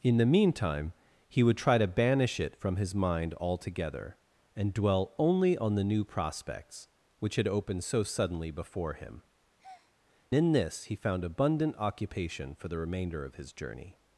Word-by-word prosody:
In 120 -2 +4
the 115 - +6
meantime 120 - +3 0.3
he 125 - +3
would 115 -2 +5
try 120 -1 +5
to 110 - +4
banish 120 +6 +3
it - - -3
from 95 -3 -3
his 100 -1 -3
mind 85 -3 -1
altogether, 90 -4 -5 0.4
and 100 0 -2
dwell 100 -3 +1
only 180 +3 +4
on 110 -2 0
the 100 - +1
new 105 +1 +1
prospects - - -7 0.3
which 105 0 -3
had 115 - +2
opened 100 -3 -2
so 115 - +1
suddenly 90 -5 -2
before 75 - -7
him; - - -16 1.1
in 160 +3 +5
this 145 - +1
he 105 - -6
found 90 -2 -2
abundant 150 - +1
occupation 95 -9 -5
for 95 - -11
the 85 -1 -6
remainder 85 -3 -5
of 65 - -14
his - - -14
journey. - - -12
100 Hz, 165 wpm, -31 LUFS, 90-120 Hz, 1.1 s, the